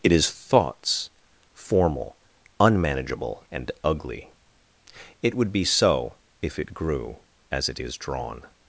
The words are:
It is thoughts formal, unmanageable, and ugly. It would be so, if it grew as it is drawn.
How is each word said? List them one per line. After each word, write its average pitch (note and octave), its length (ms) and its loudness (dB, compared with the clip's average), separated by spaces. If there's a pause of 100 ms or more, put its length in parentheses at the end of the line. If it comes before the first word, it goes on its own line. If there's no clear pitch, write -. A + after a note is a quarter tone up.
It F2 80 6
is D#2+ 180 4
thoughts - 800 0 (440)
formal, D#2+ 600 0 (440)
unmanageable, C2+ 920 2
and C2 200 -8 (120)
ugly. D2+ 440 -2 (920)
It A#2+ 120 0
would A2+ 180 0
be G2 120 2
so, D2 500 2 (280)
if - 160 -6
it D2+ 160 -8
grew C2+ 440 -4 (340)
as C2+ 160 -4
it - 120 -8
is B1 160 -10
drawn. A#1 460 -8 (280)